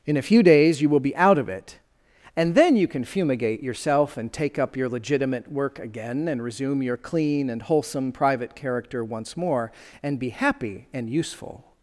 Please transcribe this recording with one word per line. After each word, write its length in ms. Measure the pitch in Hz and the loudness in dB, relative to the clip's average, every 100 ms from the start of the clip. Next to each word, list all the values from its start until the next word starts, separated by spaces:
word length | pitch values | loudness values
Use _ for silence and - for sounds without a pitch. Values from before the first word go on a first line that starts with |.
| - | 0
In 100 | 147 | -2
a 40 | |
few 200 | 135 226 | 4 6
days 400 | 180 147 160 147 | 8 8 6 4
you 80 | 147 | 2
will 100 | 147 | 2
be 160 | 135 | 0
out 220 | 165 190 170 | 2 4 4
of 100 | 110 | 2
it, 300 | 92 - - _ _ _ _ - | -8 -12 -20 _ _ _ _ -8
and 200 | - 170 | -2 2
then 200 | 180 339 | 4 6
you 120 | 240 170 | 4 2
can 180 | 135 | -2
fumigate 580 | 117 196 160 127 113 110 | -4 -2 0 0 -2 -2
yourself 540 | 131 110 156 143 143 | -6 -4 0 2 2
and 160 | - 113 | -2 -8
take 260 | - 143 - | -4 -4 -2
up 200 | 127 131 | -4 -2
your 100 | 127 | -4
legitimate 640 | 123 113 143 131 123 - | -4 -2 0 0 -4 -6
work 280 | 143 139 - | -4 -4 -6
again 480 | 113 113 113 131 165 | -12 -10 -6 -4 -4
and 140 | 127 | -4
resume 400 | 120 110 135 139 | -6 -6 -4 -2
your 160 | 127 123 | -2 -6
clean 520 | - 170 151 147 135 | -4 -2 0 0 -2
and 120 | 117 | -6
wholesome 500 | 113 156 147 143 131 | 0 0 2 -4 -4
private 440 | 127 139 131 120 | 0 0 0 -4
character 480 | - 131 123 - 123 | -6 -4 -4 -4 -8
once 320 | 113 113 110 | -6 -8 -8
more 360 | 170 180 131 113 - - - | -6 -2 -2 -2 -10 -20 -10
and 160 | 143 135 | -6 -4
be 100 | 127 | -6
happy 580 | - 277 - 110 95 - | -2 -2 -2 -6 -8 -12
and 160 | 131 113 | -10 -4
useful. 560 | 147 156 - - - _ _ | -4 -4 -10 -16 -16 _ _